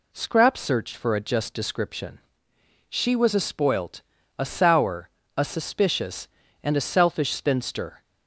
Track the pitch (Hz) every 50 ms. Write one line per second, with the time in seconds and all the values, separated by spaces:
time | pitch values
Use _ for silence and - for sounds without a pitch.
0 | _ _ _ - - - - 226 226 262 - - - - 135 117 110 - - -
1 | - 120 107 104 107 - 123 113 - - _ 113 104 - - - 104 - - -
2 | 98 85 - - _ _ _ _ _ _ _ _ _ _ _ _ _ _ - -
3 | - 240 254 233 240 226 - 202 - - - - 147 143 117 98 90 82 - -
4 | _ _ _ _ _ _ _ - 135 - - - 185 170 170 156 120 98 90 85
5 | 90 _ _ _ _ _ _ - 143 - - 165 - - - - 202 180 - -
6 | 104 90 - - - _ _ _ _ _ _ _ - 143 151 143 - - - 185
7 | 175 175 - - 147 - - - _ 147 131 127 - - - - 92 78 - -
8 | _ _ _ _ _